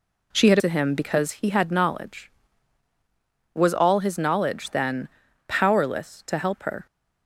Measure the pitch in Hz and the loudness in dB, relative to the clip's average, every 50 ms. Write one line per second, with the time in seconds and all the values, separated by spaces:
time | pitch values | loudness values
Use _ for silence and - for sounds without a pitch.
0 | _ _ _ _ _ _ _ - - 214 196 196 196 175 170 156 143 139 143 139 | _ _ _ _ _ _ _ 4 6 6 6 6 4 2 0 0 0 0 0 -2
1 | 147 - - 151 151 147 - - - 202 190 208 185 165 175 180 180 165 - - | -2 0 0 0 0 -2 -6 -6 -4 -2 0 0 0 0 0 0 0 0 -2 -6
2 | - - - - - _ _ _ _ _ _ _ _ _ _ _ _ _ _ _ | -12 -14 -16 -20 -20 _ _ _ _ _ _ _ _ _ _ _ _ _ _ _
3 | _ _ _ _ _ _ _ _ _ _ _ 160 175 175 175 - 170 175 196 202 | _ _ _ _ _ _ _ _ _ _ _ 0 2 2 2 2 2 4 4 2
4 | 190 202 175 - 160 151 160 202 190 135 - - - - - - 135 131 131 127 | 0 -2 -2 -2 -2 0 0 0 -2 -2 -4 -6 -10 -6 -4 -4 -2 -2 -4 -6
5 | - - _ _ _ _ _ _ _ - - - 190 190 214 208 151 127 - - | -8 -10 _ _ _ _ _ _ _ -6 -2 0 2 2 4 2 0 0 -4 -8
6 | - - - - _ - - 156 - 185 202 _ - - - - - _ _ _ | -8 -12 -20 -20 _ -6 -6 -4 -2 -4 -6 _ -6 -8 -8 -8 -14 _ _ _
7 | _ _ _ _ _ | _ _ _ _ _